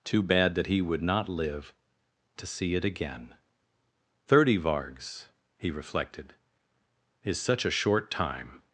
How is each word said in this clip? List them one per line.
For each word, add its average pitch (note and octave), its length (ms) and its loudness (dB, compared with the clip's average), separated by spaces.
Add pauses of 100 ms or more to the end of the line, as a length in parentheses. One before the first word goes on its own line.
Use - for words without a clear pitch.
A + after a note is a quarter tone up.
Too G#2+ 200 2
bad F2+ 320 4
that F2 120 0
he F#2+ 140 2
would E2 220 0
not F#2+ 260 0
live D#2 460 -6 (640)
to - 80 -14
see F2+ 300 -2
it F2 80 0
again. C#2 520 -6 (920)
Thirty C3+ 300 6
vargs, C#2+ 680 -4 (320)
he F2+ 140 -4
reflected, D2 640 -8 (880)
is F#2+ 160 -2
such - 260 0
a E2+ 60 2
short G#2+ 380 2
time. C2 520 -6 (120)